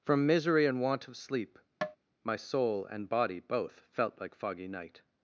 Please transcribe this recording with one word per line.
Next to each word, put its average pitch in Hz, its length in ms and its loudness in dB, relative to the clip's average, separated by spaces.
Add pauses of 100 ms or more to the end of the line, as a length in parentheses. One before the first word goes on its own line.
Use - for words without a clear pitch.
From 143 220 4
misery 156 400 4
and 127 160 0
want 131 260 0
of 123 80 -20
sleep, - 440 -6 (640)
my 110 100 0
soul 110 500 0
and 104 240 -10
body 110 300 0
both - 500 -4
felt - 300 -2
like 90 160 -10
foggy 92 320 -6
night. 92 340 -12 (220)